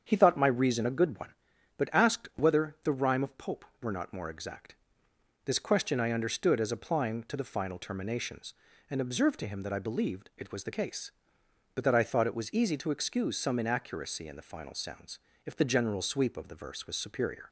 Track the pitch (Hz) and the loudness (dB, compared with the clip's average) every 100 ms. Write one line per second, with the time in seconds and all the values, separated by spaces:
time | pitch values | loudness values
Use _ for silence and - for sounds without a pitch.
0 | - 208 180 143 139 123 131 117 113 135 | 0 6 6 8 2 4 2 2 -2 2
1 | 170 113 - _ _ _ _ - 143 160 | 0 0 -12 _ _ _ _ -6 0 4
2 | 226 - - - 151 151 156 - 160 131 | 4 2 -8 2 4 4 0 -4 -2 0
3 | 131 131 135 - - 147 - _ 117 92 | 2 2 -2 -6 -8 -8 -10 _ -4 -4
4 | - 92 82 80 - - - - _ _ | -6 -6 -6 -6 -10 -12 -18 -20 _ _
5 | _ _ _ _ - 127 - 202 - 127 | _ _ _ _ -4 -4 2 2 2 0
6 | 117 117 113 - 180 127 107 110 - 160 | 2 0 -2 0 2 2 2 -2 -2 0
7 | 117 113 110 131 131 104 95 90 - 95 | 0 -4 0 0 0 -4 -4 -6 -6 -6
8 | 98 120 - - - _ _ _ _ 135 | -4 -4 -4 -10 -16 _ _ _ _ -4
9 | 123 123 294 - 104 98 98 98 104 131 | -2 2 2 2 -6 -4 -4 -2 -2 -2
10 | 196 92 - - 98 101 - - 175 - | -2 -4 -12 -16 -10 -8 -6 -4 -4 -6
11 | - _ _ _ _ _ _ - 131 120 | -14 _ _ _ _ _ _ -2 4 4
12 | 113 123 113 113 110 220 233 143 165 147 | 4 2 2 0 -2 0 2 0 -2 -2
13 | - 240 190 - - 123 113 120 - 85 | -2 -2 -2 -2 -2 0 0 -2 -2 -8
14 | - - 78 71 - 85 71 65 - - | -8 -10 -10 -12 -12 -12 -10 -10 -10 -12
15 | - - _ _ - - 135 123 117 101 | -16 -18 _ _ -14 -2 2 2 2 -2
16 | - 139 127 - 80 80 69 - - - | -2 0 0 0 -12 -12 -12 -12 -10 -8
17 | - - 110 - - | -8 -4 -4 -4 -16